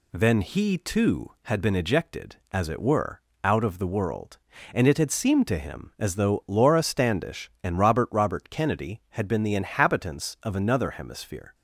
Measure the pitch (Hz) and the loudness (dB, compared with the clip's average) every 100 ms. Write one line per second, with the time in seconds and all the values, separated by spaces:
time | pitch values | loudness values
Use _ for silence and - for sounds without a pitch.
0 | _ 87 113 113 92 190 208 185 - 214 | _ 2 4 4 2 -2 0 -2 -2 2
1 | 220 73 58 _ - 104 107 95 82 147 | 2 0 -6 _ -6 -2 0 0 2 0
2 | - - - - _ 95 80 80 117 147 | -2 -14 -14 -20 _ -4 -4 -2 0 0
3 | - - _ _ 95 110 107 90 95 101 | -2 -10 _ _ 0 2 0 -4 -4 -2
4 | 90 50 50 - _ - - 110 127 147 | -2 -6 -12 -20 _ -20 -6 2 4 4
5 | 147 - 247 294 240 82 71 64 - - | 0 0 2 2 2 -2 -4 -12 -16 -4
6 | 107 92 101 101 - 101 131 165 156 - | -4 0 0 0 0 4 4 4 0 0
7 | 123 95 - - - _ 92 87 104 117 | 0 0 -4 -12 -16 _ -4 4 4 4
8 | 120 107 104 85 _ - 156 87 73 107 | 0 0 0 -2 _ -4 -2 -2 -6 -10
9 | _ - 101 110 107 101 98 - 160 170 | _ -8 -2 0 0 0 -2 2 2 2
10 | 90 73 - - 113 98 101 127 87 - | -4 -10 -12 -8 -6 -2 0 0 0 -6
11 | 64 - - 69 - _ | -14 -14 -14 -14 -16 _